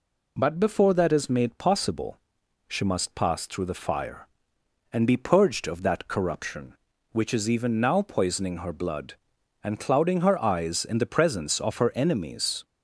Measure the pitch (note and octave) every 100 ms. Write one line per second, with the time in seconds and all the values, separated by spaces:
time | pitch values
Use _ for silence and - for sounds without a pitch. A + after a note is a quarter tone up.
0 | _ _ _ - C#3 D#3+ G#3 - G3 F3+
1 | E3 D#3 C3+ B2 A#2+ _ F3 G3 - D2
2 | A1+ - _ _ _ _ _ - G2+ F2+
3 | - - F#2 D#2+ - - F2+ F2+ - D2
4 | B1+ A#1+ - _ _ _ _ _ _ A#2+
5 | A2+ B2 - F3+ G3 G#2+ - E2+ F#2+ F2
6 | - - F2+ D#2 - D2+ C2 _ _ _
7 | _ A2 A2 A#2 G#2 A#2+ A#2+ A2+ B2 F#3
8 | G3+ - F#2 F2 F#2+ F2 E2+ D#2 F2+ D2+
9 | C2 - _ _ _ _ G#2+ G#2 - C#3
10 | E3 F#3 F#3 G3 A2+ F2 E2 E2+ - A2+
11 | A#2 - E3 G#2 D2 - G#2+ - A#2+ -
12 | D#3 C3 D2+ A#1 - - - _